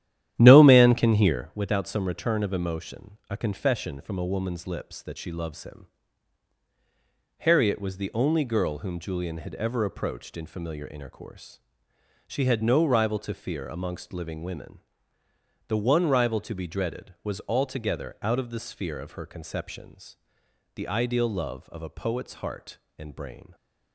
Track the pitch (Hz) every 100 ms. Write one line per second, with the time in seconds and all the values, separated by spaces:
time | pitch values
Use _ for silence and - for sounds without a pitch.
0 | _ _ _ - 120 139 147 127 123 120
1 | 113 107 98 65 67 104 101 101 92 107
2 | 95 87 123 107 101 92 87 80 - -
3 | - 104 _ 101 110 - 139 120 - 69
4 | - 95 90 95 92 87 - 82 - -
5 | - - - 85 82 76 - - - _
6 | _ _ _ _ _ _ _ _ _ _
7 | _ _ _ _ 160 170 107 - 98 92
8 | 98 113 143 160 131 110 87 76 92 87
9 | 101 90 87 82 85 82 113 120 101 -
10 | 87 62 - 85 80 90 85 76 73 73
11 | 67 - 50 50 - - _ _ _ _
12 | _ _ _ - 131 113 110 135 160 120
13 | 110 104 - 98 - 76 67 82 90 90
14 | - 90 80 80 85 85 - - _ _
15 | _ _ _ _ _ _ _ 110 107 156
16 | 170 127 120 110 - 95 87 98 90 -
17 | - - 104 98 - 120 135 131 107 80
18 | 65 - 104 123 120 117 - - 87 71
19 | 73 - 78 85 80 92 - - 50 -
20 | - _ _ _ _ _ _ - 85 104
21 | 123 120 120 95 73 65 - 80 80 -
22 | - 123 - - 85 50 - - _ -
23 | 76 71 69 58 - - _ _ _